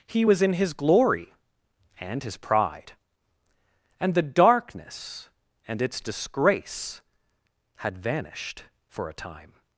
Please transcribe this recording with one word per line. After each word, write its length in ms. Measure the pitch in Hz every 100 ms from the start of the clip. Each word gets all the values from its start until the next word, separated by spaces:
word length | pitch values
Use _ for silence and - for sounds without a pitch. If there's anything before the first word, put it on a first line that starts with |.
He 200 | _ 226
was 180 | 220 190
in 140 | 190
his 180 | 180 190
glory 600 | 147 143 190 254 92 85 _ _ _ _ _ _ -
and 240 | 90 131
his 140 | 120 -
pride; 560 | - 110 95 76 - - _ _ _ _ _ _ _ _ _ _
and 160 | 185
the 80 | 175
darkness 1040 | 151 151 190 240 - 90 76 - - - - _ _ _ -
and 140 | 110
its 200 | 127 -
disgrace 1000 | - - - - 160 190 - - - - _ _ _ _ _ _ _ _
had 200 | 110 95
vanished 680 | 107 147 76 - - - - _ _
for 220 | - 82
a 40 |
time. 400 | - 87 76 76 _ _